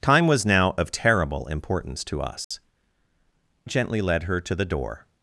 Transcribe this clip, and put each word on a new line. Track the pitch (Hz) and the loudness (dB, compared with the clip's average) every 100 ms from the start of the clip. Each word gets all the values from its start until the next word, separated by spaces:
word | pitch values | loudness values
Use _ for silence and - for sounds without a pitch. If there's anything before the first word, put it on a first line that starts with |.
Time | - 147 | 6 4
was | 165 139 104 | 6 2 4
now | 95 92 - | 4 4 2
of | 85 | -4
terrible | - 117 107 76 71 60 | 0 2 4 2 -4 -4
importance | 78 - 90 64 65 - | -8 -4 -4 -4 -10 -8
to | 76 | -6
us | 67 - - - _ _ _ _ _ _ _ _ _ _ | -6 -10 -14 -14 _ _ _ _ _ _ _ _ _ _
gently | - 135 120 110 | -4 -4 -2 -2
led | 95 85 | 0 0
her | 87 90 | 0 -4
to | - | -4
the | 92 | -4
door. | 95 78 58 53 _ _ | -2 -4 -6 -10 _ _